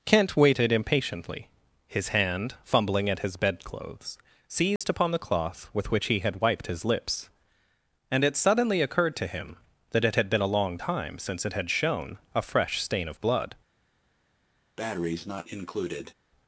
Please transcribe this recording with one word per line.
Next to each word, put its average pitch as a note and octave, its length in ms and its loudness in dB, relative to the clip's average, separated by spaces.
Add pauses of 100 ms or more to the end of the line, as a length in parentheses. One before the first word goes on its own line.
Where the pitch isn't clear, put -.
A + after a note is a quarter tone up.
Kent G#3 300 6
waited C3+ 360 6
impatiently. A2+ 760 0 (400)
His - 220 -4
hand, G2 540 0
fumbling G2+ 460 2
at G2 100 0
his F#2+ 180 -4
bedclothes, - 800 -4 (300)
seized G3+ 420 -2
upon F3 220 2
the E3+ 80 -2
cloth E2+ 540 -2
with G#2 180 -2
which G#2+ 160 0
he G#2+ 120 2
had F#2 220 -2
wiped A2+ 260 0
his F2 180 -6
lips, - 440 -2 (800)
and C3+ 140 2
it C#3+ 120 2
suddenly G#3+ 460 2
occurred D#3+ 360 0
to F#2 100 -4
him D#2 300 -10 (340)
that A2+ 140 2
it A2 100 2
had G#2 140 2
been G#2+ 120 2
a G2 60 2
long G2 300 2
time F2+ 440 -6
since - 260 -6
it G2+ 80 -2
had F2+ 160 -4
shown A2+ 480 -2 (180)
a A#2 60 2
fresh - 400 0
stain F2+ 280 -2
of D2+ 120 -12
blood. A2+ 340 0 (3000)